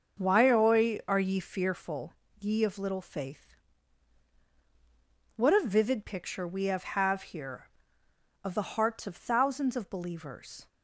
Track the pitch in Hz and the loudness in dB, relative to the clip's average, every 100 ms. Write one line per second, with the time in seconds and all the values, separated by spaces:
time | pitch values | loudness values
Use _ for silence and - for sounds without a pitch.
0 | _ - 185 196 262 226 220 226 233 220 | _ -4 2 6 6 6 6 4 2 -2
1 | - 196 190 190 - - 185 175 - 147 | -2 0 2 -2 -4 -2 -2 -4 -6 -8
2 | 156 _ _ _ 202 214 214 185 196 190 | -8 _ _ _ -4 0 0 -2 -6 -6
3 | - - - 147 _ _ _ _ _ _ | -6 -8 -8 -10 _ _ _ _ _ _
4 | _ _ _ _ _ _ _ _ _ _ | _ _ _ _ _ _ _ _ _ _
5 | _ _ _ - 247 403 277 208 214 254 | _ _ _ 2 4 4 4 2 2 -2
6 | - 214 - - 175 190 196 190 - - | -4 -10 -8 -8 -6 -2 -2 -2 -4 -2
7 | 190 196 - 165 135 127 - _ _ _ | 0 0 -6 -10 -10 -12 -16 _ _ _
8 | _ _ _ _ 196 180 190 - 220 226 | _ _ _ _ -6 -4 -4 0 -2 -2
9 | 208 - - 233 277 262 269 240 202 185 | -12 -10 -2 2 2 0 -2 -2 -6 -8
10 | 175 165 151 120 - - - _ | -6 -8 -12 -14 -16 -20 -20 _